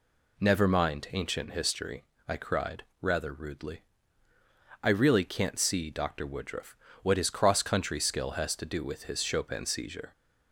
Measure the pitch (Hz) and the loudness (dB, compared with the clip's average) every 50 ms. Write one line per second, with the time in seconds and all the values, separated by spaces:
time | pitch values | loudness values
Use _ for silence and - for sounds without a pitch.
0 | _ _ _ _ _ _ _ _ 98 101 98 92 104 92 92 90 85 80 73 71 | _ _ _ _ _ _ _ _ 4 4 6 6 6 4 6 4 4 2 0 -4
1 | - - - 95 87 - - - 71 - - 85 78 - - - - - 64 - | -8 -6 -4 -4 -4 -2 -4 -6 -6 -6 -6 -2 -2 -2 -2 -2 -8 -8 -10 -12
2 | _ _ _ _ _ - 82 - - - 87 73 - - 80 - - _ _ _ | _ _ _ _ _ -8 -8 -8 -4 -2 -2 -2 -2 -4 -8 -10 -16 _ _ _
3 | - 92 87 82 76 76 69 73 78 73 71 - - 76 82 - _ _ _ _ | 0 0 0 0 -2 -6 -8 -8 -10 -10 -10 -8 -10 -10 -10 -10 _ _ _ _
4 | _ _ _ _ _ _ _ _ _ _ _ _ _ _ - _ - 107 104 98 | _ _ _ _ _ _ _ _ _ _ _ _ _ _ -20 _ 2 2 4 6
5 | 131 151 131 98 90 - - - 98 85 - - - - - 90 80 76 71 - | 6 6 6 6 4 2 -2 -2 -2 -2 0 0 0 0 0 -2 -4 -4 -4 -4
6 | 73 73 - - 76 69 69 - 65 - - - - - - _ _ - - - | -4 -4 -4 -6 -8 -6 -6 -8 -8 -8 -10 -10 -10 -12 -20 _ _ -20 -20 -4
7 | - 95 98 92 82 - - - - 98 101 - - - 113 98 90 - 76 73 | 2 2 2 4 2 -2 2 6 6 6 6 6 2 2 0 0 0 -2 -4 -2
8 | - - - 78 65 67 69 85 78 73 - - 82 78 - 82 73 69 76 - | -2 -2 0 -2 -4 -2 -2 -4 -4 -4 -4 -6 -6 -6 -6 -6 -4 -6 -8 -8
9 | - - 71 - - - - - - - - 53 - - - - 57 - - - | -8 -8 -4 -4 -2 -2 -2 -2 -2 -4 -8 -6 -4 -4 -6 -6 -6 -10 -10 -12
10 | - - _ _ _ _ _ _ _ _ | -14 -14 _ _ _ _ _ _ _ _